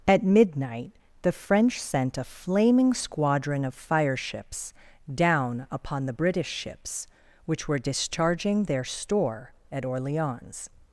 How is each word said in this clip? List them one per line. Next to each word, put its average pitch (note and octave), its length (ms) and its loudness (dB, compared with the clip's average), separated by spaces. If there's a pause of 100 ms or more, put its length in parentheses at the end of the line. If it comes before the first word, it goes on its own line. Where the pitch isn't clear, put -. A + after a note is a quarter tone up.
At G3 160 6
midnight D3+ 680 2 (300)
the F3+ 100 2
French A3 480 2
sent C3 380 -2
a C3 60 -6
flaming A#3+ 720 4
squadron C#3+ 680 0
of C3 120 -4
fireships - 1000 -2 (400)
down C3 580 2
upon C3+ 340 -6
the C3 80 -4
British E3+ 380 -2
ships - 580 -10 (380)
which - 220 -4
were D3 120 0
discharging F3 880 0
their C3 200 -2
store C3+ 680 -4 (180)
at C3+ 140 -6
Orleans. C3 840 -4 (240)